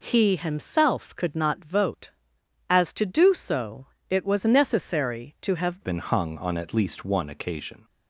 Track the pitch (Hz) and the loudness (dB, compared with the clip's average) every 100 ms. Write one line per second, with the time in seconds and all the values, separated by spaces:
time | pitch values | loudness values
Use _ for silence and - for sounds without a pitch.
0 | - 240 208 180 170 151 - - 302 135 | 2 2 4 2 -2 -4 -2 2 2 0
1 | - - 170 160 156 - 151 185 185 87 | -8 -6 -4 0 -2 -2 -4 -2 -2 -4
2 | - _ _ _ _ _ _ 180 175 - | -20 _ _ _ _ _ _ 2 2 -2
3 | 202 294 381 370 - 147 110 123 - _ | -2 4 4 4 -2 -4 -4 -10 -18 _
4 | _ 185 196 202 226 254 277 202 - 156 | _ -2 0 0 4 4 4 -2 -2 -2
5 | 131 117 135 _ - 170 175 180 - 87 | -2 -4 -10 _ -4 -2 -2 -4 -4 -4
6 | - 110 82 80 90 85 85 113 98 - | 0 0 0 -4 -2 -2 0 0 0 -2
7 | 98 95 73 73 - 78 - - _ _ | -2 -2 -2 -8 -6 -6 -8 -16 _ _